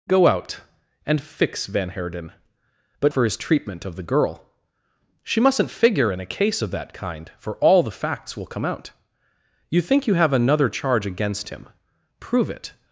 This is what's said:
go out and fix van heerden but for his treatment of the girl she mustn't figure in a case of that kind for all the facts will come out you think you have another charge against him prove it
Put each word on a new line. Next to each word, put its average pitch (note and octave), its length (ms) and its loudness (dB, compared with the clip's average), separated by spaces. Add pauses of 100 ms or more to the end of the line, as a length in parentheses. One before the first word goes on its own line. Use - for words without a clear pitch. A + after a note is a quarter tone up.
go F#3 200 6
out F#2+ 340 0 (440)
and D3+ 160 0
fix - 460 -4
van G2 220 -2
heerden F2 420 -8 (680)
but - 140 2
for B2 160 2
his A2 140 0
treatment G2+ 480 -2
of F2 100 -8
the F2+ 80 -8
girl A2+ 460 -2 (800)
she - 100 0
mustn't A#3 300 2
figure D3 420 2
in F#2 80 -4
a F#2 60 -8
case - 340 -2
of F#2+ 120 -2
that E2 200 -6
kind E2 460 -10
for - 200 -8
all E3+ 260 6
the A2+ 80 -4
facts - 440 -8
will G2 120 -8
come A2 180 -6
out - 240 -8 (800)
you E3+ 100 2
think C4+ 280 0
you G3 80 2
have D#3+ 180 4
another B2+ 360 2
charge A#2+ 360 -2
against G2+ 440 -4
him - 180 -14 (520)
prove G3 320 -2
it - 220 -12 (180)